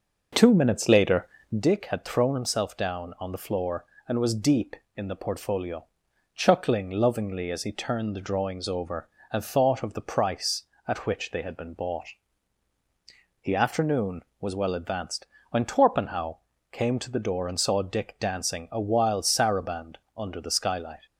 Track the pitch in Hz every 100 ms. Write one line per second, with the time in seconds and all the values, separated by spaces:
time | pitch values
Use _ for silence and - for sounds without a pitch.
0 | _ _ _ - 233 196 127 107 - 107
1 | 95 90 - - _ 110 139 202 - 117
2 | - - 123 135 120 110 101 - 95 90
3 | 87 - 92 92 - 101 90 85 _ -
4 | - 120 120 110 143 139 - - _ -
5 | 101 92 - 92 - 98 90 82 - _
6 | _ _ _ - - 185 - 113 92 95
7 | 120 117 104 92 87 87 107 - - 120
8 | 110 98 95 98 95 92 92 90 87 85
9 | - _ - 110 - 135 131 127 110 -
10 | - - 101 90 - - _ _ - 120
11 | - - - 87 87 85 85 82 87 85
12 | - - _ _ _ _ _ _ _ _
13 | - - _ _ - 95 120 - 156 143
14 | 98 90 _ _ 101 92 98 90 87 92
15 | 85 - - _ _ 120 117 - 269 -
16 | 95 95 82 82 _ _ _ - 120 127
17 | - 123 104 90 90 90 - 98 95 110
18 | - - 101 92 - 85 85 117 104 113
19 | 113 101 - - 113 98 87 85 82 -
20 | _ - 104 87 85 - 101 92 82 71
21 | _